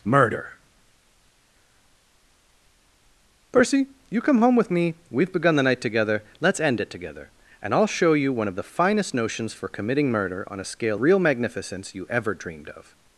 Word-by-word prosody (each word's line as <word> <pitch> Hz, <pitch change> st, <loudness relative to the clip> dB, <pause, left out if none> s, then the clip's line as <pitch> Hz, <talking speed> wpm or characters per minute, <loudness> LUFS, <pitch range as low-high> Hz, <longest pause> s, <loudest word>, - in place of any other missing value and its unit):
'Murder. -, -, +2 dB, 2.9 s
Percy, 260 Hz, +2 st, +4 dB, 0.2 s
you 235 Hz, -, -2 dB
come 290 Hz, -4 st, +4 dB
home 245 Hz, +2 st, +6 dB
with 225 Hz, -6 st, +2 dB
me, 170 Hz, -2 st, 0 dB
we've 185 Hz, 0 st, 0 dB
begun 170 Hz, -3 st, +3 dB
the 140 Hz, -, +3 dB
night 130 Hz, -1 st, +2 dB
together, 110 Hz, -3 st, -1 dB, 0.2 s
let's 185 Hz, +4 st, +2 dB
end 140 Hz, -9 st, +1 dB
it -, -, -6 dB
together, -, -, -14 dB, 0.3 s
and -, -, -5 dB
I'll 215 Hz, +6 st, +4 dB
show 180 Hz, -6 st, +3 dB
you 140 Hz, -3 st, +1 dB
one 110 Hz, -4 st, -2 dB
of 95 Hz, -, -7 dB
the -, -, -7 dB
finest 190 Hz, +1 st, 0 dB
notions 115 Hz, -2 st, -3 dB
for 95 Hz, -, -9 dB
committing 130 Hz, +8 st, -1 dB
murder 100 Hz, -2 st, -3 dB
on 100 Hz, -, -10 dB
a 95 Hz, -, -9 dB
scale 110 Hz, -1 st, -4 dB
real 195 Hz, +9 st, +5 dB
magnificence 115 Hz, -, -2 dB
you 95 Hz, -2 st, -11 dB
ever -, -, -1 dB
dreamed 80 Hz, -4 st, -13 dB
of. -, -, -20 dB
135 Hz, 170 wpm, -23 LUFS, -, 2.9 s, home